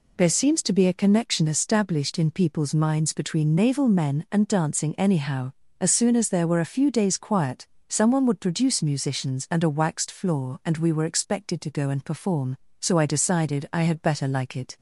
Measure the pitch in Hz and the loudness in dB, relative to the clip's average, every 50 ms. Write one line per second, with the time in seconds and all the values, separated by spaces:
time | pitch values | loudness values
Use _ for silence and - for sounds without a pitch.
0 | _ _ _ - 180 165 - - - 285 320 - - - 185 190 185 185 175 - | _ _ _ 2 2 2 2 2 2 2 2 2 0 0 2 4 4 4 2 2
1 | 208 196 202 220 233 - - - 165 156 151 - - - 226 214 208 190 175 151 | 4 4 4 4 2 -2 -2 0 0 0 0 -2 0 0 0 0 0 0 -2 -2
2 | 139 - - - 160 151 - - 190 156 - 170 151 143 - 156 156 156 156 156 | -2 -2 -2 0 0 0 2 2 0 0 2 -2 -2 0 0 0 2 2 0 0
3 | 160 151 - - 151 - - 160 151 151 156 170 208 254 262 285 285 240 202 180 | -2 -2 -4 -6 -6 -2 -2 0 2 2 2 2 2 2 2 2 2 2 2 2
4 | 156 143 139 151 - _ - 208 208 - 220 190 160 147 - - 160 151 - - | 2 0 -2 -4 -6 _ 0 0 0 2 0 0 0 0 -2 -2 -4 -4 -2 0
5 | 190 202 196 156 139 143 139 131 127 131 - _ - - _ _ 190 180 - - | 0 2 2 0 0 -2 -4 -4 -6 -8 -10 _ -20 -20 _ _ -2 0 2 2
6 | 233 240 233 240 220 - - 175 170 165 170 170 165 - - 262 277 294 233 233 | 2 2 2 2 0 0 0 0 2 2 2 0 0 -2 0 0 0 2 2 2
7 | 208 190 175 - - - 214 190 151 127 123 - - _ _ - _ _ - - | 0 0 -2 -4 -4 -2 0 0 0 -2 -4 -8 -16 _ _ -20 _ _ 0 2
8 | 214 233 254 277 269 247 208 - - 185 170 - 254 269 - - 160 151 143 139 | 2 4 4 4 2 2 0 0 -2 -4 0 0 0 0 0 0 0 -2 -2 -2
9 | - 151 131 - - 139 131 131 - - 175 170 170 160 143 151 156 160 - - | -4 -4 -4 -4 -4 -4 -4 -4 -4 -2 -2 0 0 0 2 0 -2 -2 -2 -6
10 | - - - - - 185 160 139 131 127 131 - _ 175 160 156 160 170 156 156 | -8 -8 -8 -6 -2 -2 -2 -2 -2 -6 -8 -6 _ -4 -2 0 0 0 0 0
11 | 156 165 - - - _ 208 - - - 180 156 - 156 - 151 143 139 139 139 | -2 -2 -2 -6 -4 _ -6 -6 -4 -8 -8 -6 -6 -6 -4 -2 -2 -2 -2 -4
12 | - - 151 - - 196 175 147 131 127 131 _ - - - _ - - 190 165 | -4 -6 -8 -6 -4 -2 -2 -2 -2 -4 -6 _ -12 -20 -16 _ -2 0 2 2
13 | 151 147 151 139 - - 185 170 160 147 143 139 151 - - 170 165 170 160 160 | 2 2 0 -2 0 0 2 0 0 0 -2 -4 -6 -4 -2 0 0 0 0 0
14 | - 170 147 - 143 135 135 135 127 - - 131 123 - - _ | 0 -2 0 0 -2 -2 -2 -2 -4 -6 -8 -10 -10 -10 -14 _